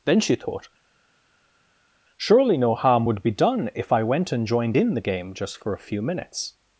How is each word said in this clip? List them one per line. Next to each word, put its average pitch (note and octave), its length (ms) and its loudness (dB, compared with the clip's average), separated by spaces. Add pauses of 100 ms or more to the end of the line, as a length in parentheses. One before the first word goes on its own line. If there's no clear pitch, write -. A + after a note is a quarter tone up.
Then E3+ 160 4
she F3+ 140 0
thought, - 340 -6 (1500)
"Surely A3+ 400 4
no A#2 160 2
harm A#2+ 320 2
would A2+ 180 0
be A#2 100 0
done F3+ 440 0
if - 160 -4
I A2+ 100 2
went C3+ 300 -2
and A2+ 160 -2
joined A#2 300 0
in G#3 180 2
the A#2 60 -2
game F#2 340 -6
just - 240 -10
for G2+ 160 -6
a - 140 -12
few G#2 120 -4
minutes." - 540 -8 (260)